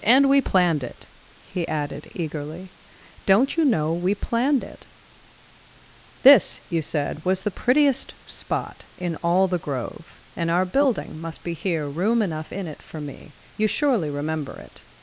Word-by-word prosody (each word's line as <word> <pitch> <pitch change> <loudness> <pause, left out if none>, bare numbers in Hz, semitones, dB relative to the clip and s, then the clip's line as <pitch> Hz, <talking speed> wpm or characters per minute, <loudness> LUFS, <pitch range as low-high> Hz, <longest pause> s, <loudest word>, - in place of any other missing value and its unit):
And 265 +5 +6
we 275 0 +5
planned 175 - +2
it," 125 - -9 0.4
he 175 -2 -4
added 150 -2 -4
eagerly. 160 +2 -5 0.5
"Don't 210 +8 +4
you 330 -2 +3
know 160 - +2
we 180 +4 0
planned 245 +6 +1
it? - - -12 1.4
This, 275 +1 +7
you 165 -2 0
said, 150 0 -2
was 185 0 +1
the 210 - -2
prettiest 270 +6 +2
spot - - -3
in 175 -2 -3
all 180 +3 +3
the 180 -1 -1
grove, 140 +2 -6
and 170 -1 -1
our 175 +2 +2
building 250 - 0
must 165 -1 -6
be 170 - -3
here; 165 -3 -2
room 205 +11 +1
enough 155 -6 -3
in 195 -2 -4
it 155 - -9
for 155 - -9
me. 145 -2 -10 0.2
You 215 - +2
surely 240 - +1
remember 145 0 -4
it.''" - - -15
175 Hz, 160 wpm, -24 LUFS, 155-220 Hz, 1.4 s, This